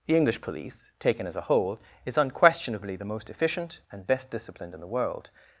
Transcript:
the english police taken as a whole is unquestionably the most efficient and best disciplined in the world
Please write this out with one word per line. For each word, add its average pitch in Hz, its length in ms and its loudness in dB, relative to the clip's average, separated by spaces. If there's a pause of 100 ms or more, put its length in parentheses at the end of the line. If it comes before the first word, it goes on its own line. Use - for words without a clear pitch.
the 160 100 6
english 139 240 4
police - 560 -10
taken 113 300 0
as 80 80 -8
a 87 100 -6
whole 107 340 2 (280)
is 120 100 -2
unquestionably 131 800 4
the 95 100 -8
most 107 240 -6
efficient 165 520 -4 (100)
and 98 140 -12
best 131 240 0
disciplined 90 460 -8
in 80 60 -12
the 92 140 -8
world 117 360 -4 (300)